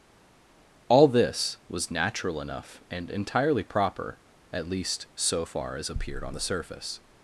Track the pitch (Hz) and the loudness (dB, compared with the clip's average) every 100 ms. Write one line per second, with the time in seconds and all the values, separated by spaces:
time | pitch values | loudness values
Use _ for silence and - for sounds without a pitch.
0 | _ - - - _ - - - - 123 | _ -20 -20 -20 _ -20 -20 -20 4 8
1 | 151 120 90 - - - - 90 - 82 | 10 8 4 0 -6 -6 -8 -6 -4 0
2 | 82 - 95 78 71 67 - - - 90 | 0 0 -4 -4 -6 -8 -12 -20 -10 -10
3 | 85 95 104 123 147 127 - 104 98 - | -6 -6 0 2 2 0 0 0 0 -2
4 | - - - - - 90 82 95 90 - | -10 -12 -20 -20 -10 -8 -4 -4 -2 -6
5 | - - - 87 82 - 65 67 76 - | -10 -4 -2 -2 -4 -6 -6 -8 -6 -4
6 | - 69 65 - - 90 78 - - - | -4 -6 -8 -6 -4 -4 -6 -12 -12 -12
7 | _ - | _ -20